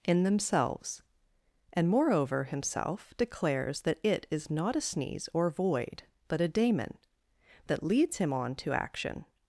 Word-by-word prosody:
in 175 +1 +5
themselves, 205 +2 +1 0.7
and 170 -1 +3
moreover 150 - +3
himself 150 +6 -4
declares 145 - -1
that 160 -1 0
it 205 -4 +2
is 155 0 -4
not 180 - 0
a - - +2
sneeze 155 - -3
or 170 +1 +2
void, 185 +3 -1 0.3
but 160 0 -1
a 170 - +4
Daemon, 220 +4 +1 0.7
that - - -1
leads 280 - +3
him 175 -9 0
on 130 0 -2
to - - -4
action. - - -3
170 Hz, 145 wpm, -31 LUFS, 150-210 Hz, 0.7 s, in